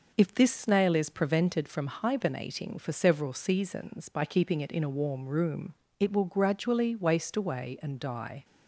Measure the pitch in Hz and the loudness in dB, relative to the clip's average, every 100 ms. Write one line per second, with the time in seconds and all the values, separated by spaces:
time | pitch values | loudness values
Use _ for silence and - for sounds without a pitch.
0 | _ - 190 - 254 - - 196 190 165 | _ 2 4 6 4 4 2 4 6 4
1 | 151 - 151 160 175 170 143 - 139 - | 0 -2 0 2 2 0 -4 -6 -6 -4
2 | 226 269 151 127 - - - 165 - 151 | -4 0 -2 -2 -8 -8 -10 -8 -6 2
3 | 180 151 143 127 - 185 190 - - - | 4 4 -2 -4 -2 0 -2 -8 -10 -14
4 | - 151 151 185 175 156 143 170 147 139 | -10 -6 0 2 2 -2 -2 -4 -2 -2
5 | 147 131 131 151 170 - - - _ _ | -4 -4 -4 -2 -2 -4 -10 -14 _ _
6 | 202 202 185 196 196 202 240 240 233 226 | 0 2 0 2 2 2 -2 0 0 0
7 | 170 165 - 214 190 127 127 131 147 135 | 2 2 0 -4 -4 -4 -6 -8 -8 -6
8 | 139 120 110 120 - _ | -6 -6 -8 -12 -18 _